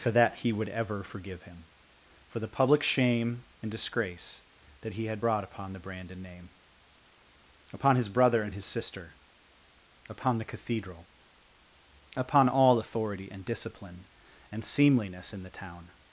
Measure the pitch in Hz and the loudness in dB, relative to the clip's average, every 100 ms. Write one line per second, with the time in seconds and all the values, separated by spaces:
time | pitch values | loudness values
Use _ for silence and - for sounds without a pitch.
0 | 123 110 117 - 120 107 107 113 107 104 | 4 6 4 4 -2 0 -2 -4 -2 -4
1 | 95 101 92 90 - 85 82 - _ _ | -6 -10 -10 -12 -12 -18 -20 -20 _ _
2 | - - - 113 107 - 131 147 - - | -20 -20 -8 -6 -6 0 4 6 4 4
3 | 123 117 117 120 - - 110 110 - 120 | 4 4 0 -4 -10 -8 -6 -4 -2 -2
4 | 98 87 - - _ - - - 113 98 | -2 -4 -12 -14 _ -20 -20 -10 -8 -4
5 | 110 107 117 107 98 - 95 95 98 92 | -4 0 2 0 -2 -8 -8 -8 -8 -10
6 | 90 92 92 87 87 - _ _ _ _ | -10 -10 -10 -12 -16 -20 _ _ _ _
7 | _ _ - _ _ _ - - 139 127 | _ _ -20 _ _ _ -18 0 2 4
8 | 107 104 127 117 104 98 - 117 - 98 | 2 4 4 4 -2 -6 -4 -6 -6 -10
9 | 82 - _ _ _ _ _ _ _ _ | -14 -20 _ _ _ _ _ _ _ _
10 | - 104 131 113 110 - - 113 95 85 | -16 -4 -2 -2 -4 -10 -2 -2 -2 -14
11 | - _ _ _ _ _ _ _ _ - | -18 _ _ _ _ _ _ _ _ -20
12 | - 131 131 143 127 131 131 120 - 113 | -10 -6 2 4 6 6 6 6 2 -4
13 | 107 98 98 95 92 117 107 - 95 87 | -4 -6 -8 -8 -4 -4 -4 -10 -16 -16
14 | 98 - - - - 107 - - 143 127 | -18 -20 -20 -20 -10 -6 0 4 6 6
15 | 101 90 - 101 92 - 95 85 85 - | 2 -8 -8 -8 -10 -10 -12 -12 -16 -20
16 | _ | _